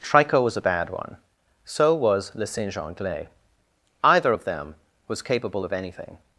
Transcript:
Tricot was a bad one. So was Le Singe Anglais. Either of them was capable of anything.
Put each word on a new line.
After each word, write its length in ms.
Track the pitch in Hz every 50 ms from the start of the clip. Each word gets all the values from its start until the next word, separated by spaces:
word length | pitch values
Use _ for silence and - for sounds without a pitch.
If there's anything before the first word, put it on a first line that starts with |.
Tricot 400 | - - - 147 151 143 - 135
was 160 | 123 113 -
a 40 | 104
bad 300 | - 92 90 85 85 90
one. 280 | 90 - - - - - _ _ _ _ _ _ _ _ _
So 280 | - - - 151 156 165
was 380 | 160 127 107 98 98 98 - -
Le 120 | - 107
Singe 300 | 98 - - 107 98 95
Anglais. 500 | 101 78 80 87 - 98 92 85 73 80 - _ _ _ _ _ _ _ _ _ _ _ _ _ _ -
Either 300 | 147 170 180 151 131
of 140 | 110 90 -
them 300 | 98 87 73 73 76 78 _ _ _ _ _ _ -
was 140 | 113 -
capable 420 | - - 127 120 123 104 - 101 92
of 100 | 87 95
anything. 440 | 92 95 90 87 - 85 - 85 - _ _ _